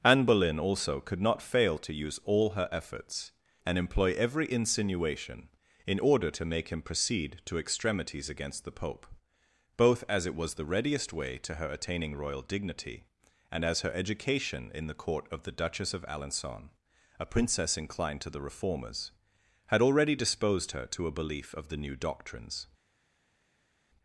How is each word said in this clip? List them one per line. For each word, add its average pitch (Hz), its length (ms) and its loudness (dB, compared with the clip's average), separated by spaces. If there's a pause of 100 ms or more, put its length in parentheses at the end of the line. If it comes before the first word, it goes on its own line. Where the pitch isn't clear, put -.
Anne 127 220 10
Boleyn 92 340 6
also 85 400 0
could 90 220 -4
not 110 220 4
fail 101 340 4
to - 160 -8
use 73 320 -4
all 104 260 4
her 95 200 0
efforts, - 600 -6 (340)
and 87 120 2
employ 92 380 4
every 135 360 2
insinuation, 92 1000 0 (360)
in 98 140 0
order 127 300 4
to - 160 -6
make 82 240 -2
him 80 120 -4
proceed 85 600 -4
to 87 140 -4
extremities 78 720 -4
against 71 340 -8
the 80 80 -10
pope; - 340 -8 (720)
both 120 320 6
as 98 180 0
it 85 80 -2
was 80 200 -2
the 80 100 -6
readiest 123 480 -2
way 67 280 -4
to 80 160 -8
her 78 120 -4
attaining 78 480 -4
royal 71 240 -4
dignity, 87 640 -6 (480)
and 82 100 -2
as 85 200 2
her 90 100 -2
education 92 840 -2
in 78 120 -6
the 78 80 -6
court - 360 -4
of 76 140 -8
the - 80 -8
duchess 82 400 -4
of 92 140 -8
Alençon, 71 640 -8 (500)
a 78 60 -4
princess 117 500 0
inclined 78 460 -4
to 82 80 -8
the 71 100 -8
reformers, 69 720 -6 (540)
had 110 160 4
already 147 340 6
disposed - 560 2
her 65 140 -6
to 85 220 -2
a 76 40 0
belief 76 420 -6
of 73 140 -10
the 80 80 -6
new 71 180 -6
doctrines. - 760 -8 (1400)